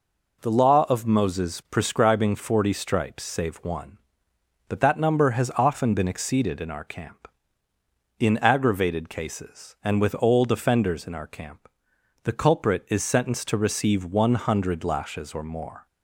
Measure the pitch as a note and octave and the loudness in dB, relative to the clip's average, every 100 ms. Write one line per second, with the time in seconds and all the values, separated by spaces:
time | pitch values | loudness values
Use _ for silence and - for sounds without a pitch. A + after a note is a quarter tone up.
0 | _ _ _ _ A#2 A2 C3 D3 D#3 B2 | _ _ _ _ 0 4 6 6 4 0
1 | A2+ G#2+ G2+ F2+ F2 - _ - G#2+ - | 2 2 2 0 -4 -6 _ -2 -2 2
2 | A2 A2 G#2+ G2+ - A2 G2+ F#2+ - F#2+ | 4 4 0 -2 -2 0 0 -4 -2 -2
3 | C#2+ - - - E2 - E2+ E2 D2 - | -2 -10 -10 -6 -6 -6 -8 -8 -10 -20
4 | _ _ _ _ _ _ _ - C3+ D3+ | _ _ _ _ _ _ _ 0 0 2
5 | D#3 D3+ C#3+ A#2 B2 - C3+ - B2 G#2 | 0 2 2 2 -2 2 2 2 0 0
6 | F2+ F2+ - C3 G#2+ C#2+ D#2+ D2+ - - | 0 -4 -2 0 0 -4 -8 -10 -12 -14
7 | D2+ - - _ _ _ _ _ _ _ | -16 -18 -20 _ _ _ _ _ _ _
8 | _ _ A2+ G#2+ A2+ C3+ C3 F#2+ F2+ E2 | _ _ 2 4 4 4 2 2 0 0
9 | E2 - D#2+ - - - - _ G#2 G#2 | -6 -10 -10 -12 -16 -20 -20 _ -2 2
10 | G#2 - A#2 B2 B2 A2 - A#2+ G2 D#2+ | 0 2 2 4 2 0 2 2 0 -4
11 | - E2 D2+ - D#2 D2 _ _ _ _ | -8 -12 -12 -14 -16 -18 _ _ _ _
12 | _ _ - - D3+ E3 A2+ F2 _ G#2 | _ _ -8 2 2 4 2 0 _ -2
13 | - B2 B2 A#2+ - G#2+ G#2 - G#2+ G2+ | 0 -2 0 -6 -4 -2 -2 0 0 0
14 | F2+ G2+ A2+ A#2+ - G#2 F#2 E2 E2+ D2 | 0 0 2 0 0 0 0 -4 -4 -4
15 | - - D2+ D#2+ D#2 D#2+ - - _ _ | -6 -12 -10 -10 -10 -10 -12 -16 _ _